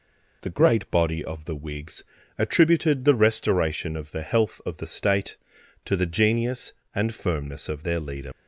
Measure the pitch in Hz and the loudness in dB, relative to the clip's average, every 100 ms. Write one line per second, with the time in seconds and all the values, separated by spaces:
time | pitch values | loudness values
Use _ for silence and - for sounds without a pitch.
0 | _ _ _ _ 98 87 156 113 - 87 | _ _ _ _ -8 2 4 4 2 2
1 | 82 80 - 78 78 76 76 73 78 - | 2 0 -4 -8 -6 -6 -6 -8 -8 -12
2 | - _ _ - 110 - 160 165 160 143 | -14 _ _ -6 -2 4 4 4 2 2
3 | 131 123 107 - - 92 80 - 82 78 | 2 6 4 4 0 2 2 -2 -4 -6
4 | 76 80 78 113 110 - - 85 101 - | -6 -8 0 2 2 -2 -8 -6 -8 -2
5 | 104 98 - - _ _ _ _ - 92 | 0 0 -2 -10 _ _ _ _ -4 0
6 | 87 85 107 117 117 127 - _ _ 101 | 0 2 2 2 -2 -4 -8 _ _ -2
7 | 110 - 98 78 71 71 - 73 82 85 | -2 -2 -2 -2 -4 -8 -6 -6 -2 -4
8 | 73 69 67 - | -4 -8 -10 -14